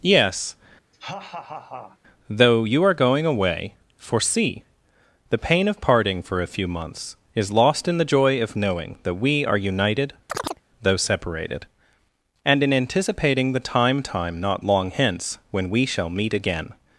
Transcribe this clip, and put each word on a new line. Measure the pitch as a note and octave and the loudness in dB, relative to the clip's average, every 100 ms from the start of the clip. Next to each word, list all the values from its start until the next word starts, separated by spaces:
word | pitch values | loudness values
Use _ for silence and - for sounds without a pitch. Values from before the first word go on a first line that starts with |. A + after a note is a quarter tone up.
Yes, | F3+ F#3+ B2 - - - _ - _ _ - F#3+ F#3 E3+ - D3+ - B2+ G#2+ _ _ _ - | 6 6 4 0 -10 -12 _ -20 _ _ -14 -14 -12 -16 -14 -16 -14 -16 -16 _ _ _ -10
though | G#2+ B2 A2+ | 4 6 6
you | A2 A2+ | 4 4
are | G3 | 4
going | E3 B2+ C#3 E3 | 4 2 2 0
away; | B2 F#2 E2+ F2 _ _ _ | 2 0 0 -6 _ _ _
for, | - A2+ | -4 -2
see! | - A3+ A3 - _ _ _ _ _ _ _ | 0 0 -2 -4 _ _ _ _ _ _ _
the | A#2 | -4
pain | - E3+ G3+ | 0 2 2
of | G#3 | 0
parting | - A#2+ G2+ F#2 | 2 4 2 -4
for | - F#2 | -4 -4
a | F2 | -2
few | - F2+ | -4 -4
months, | F2 D#2 - - - _ | -4 -8 -12 -16 -16 _
is | A2+ G2+ | -4 0
lost | G#2+ B2+ D3+ - | 4 4 4 -2
in | E3+ | -2
the | |
joy | E3 C#3 C3+ C3+ | 2 2 2 0
of | A2+ | -2
knowing | G#2+ G2+ F2 - - | -2 -2 -2 -6 -8
that | F#2 | -6
we | F2+ C3 D3 | -2 0 0
are | - G#2 | 0 0
united, | G2 F#2+ G2+ G#2+ C#3 - - - - - _ _ | 0 0 0 0 -4 -8 -10 -8 -8 -10 _ _
though | F#2+ | 0
separated | F#2+ - F#2+ F2+ D#2+ E2 - - _ _ _ _ _ _ _ | 2 0 -2 -4 -8 -8 -8 -12 _ _ _ _ _ _ _
and | C#3+ C#3+ | 0 2
in | C#3 | 2
anticipating | C3+ B2+ F#3 F#3+ G3+ D3 C3 C3 | 2 0 -2 -2 -2 0 0 0
the | B2+ | -2
time | - B2 A#2+ C#3 | -2 2 2 0
time | C3+ F#2+ E2+ E2+ | -2 -4 -4 -4
not | G2 F#2+ | -2 -2
long | G2+ G2 F#2 | 2 2 0
hence, | - B2+ - - - _ | 0 0 -2 -10 -12 _
when | G2 F#2 | -4 -2
we | A2+ | -2
shall | C3 - E2+ | -2 -2 -4
meet | F2+ A2 | -2 -2
again. | G#2 G2+ E2 D#2 - _ | -2 -2 -4 -8 -16 _